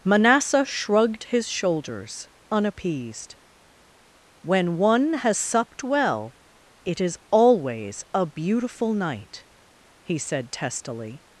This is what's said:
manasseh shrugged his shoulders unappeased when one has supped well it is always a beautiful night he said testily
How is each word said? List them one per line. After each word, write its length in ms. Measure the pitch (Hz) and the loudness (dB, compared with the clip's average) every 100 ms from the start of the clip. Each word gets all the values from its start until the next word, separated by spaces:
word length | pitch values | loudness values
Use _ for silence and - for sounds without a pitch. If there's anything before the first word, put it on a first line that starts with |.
manasseh 600 | 185 208 226 277 - 277 | 4 4 6 4 4 2
shrugged 600 | 269 - - 208 226 220 | 2 -4 2 2 2 -2
his 220 | - 240 226 | -2 -2 -2
shoulders 800 | - 190 160 143 110 95 - - _ _ | -2 0 0 -4 -10 -10 -14 -16 _ _
unappeased 840 | 214 208 - 185 147 117 110 - - _ _ _ _ _ _ _ _ _ _ | -2 -2 -4 -4 -4 -8 -12 -18 -20 _ _ _ _ _ _ _ _ _ _
when 360 | 151 185 175 170 | 0 0 2 2
one 360 | 208 233 294 311 | 4 4 2 0
has 160 | 240 196 | 0 0
supped 460 | - 233 233 - | 0 0 -2 -8
well 500 | 254 285 240 113 110 _ _ _ _ _ | -2 0 0 -2 -6 _ _ _ _ _
it 160 | - 165 | -8 -2
is 200 | 180 - _ | -4 -4 _
always 720 | 214 240 226 131 113 101 - - | 6 6 6 0 -6 -8 -12 -4
a 140 | 196 | -2
beautiful 680 | 175 160 170 226 240 - 226 | -2 -2 -2 -2 -4 -4 -2
night 500 | 214 175 113 - - - _ _ _ _ _ | 0 -2 -6 -10 -20 -20 _ _ _ _ _
he 160 | - 160 | -6 -6
said 340 | - 143 123 | -4 -6 -6
testily 720 | - 135 - - 117 110 135 _ _ | -6 -6 -6 -10 -10 -12 -14 _ _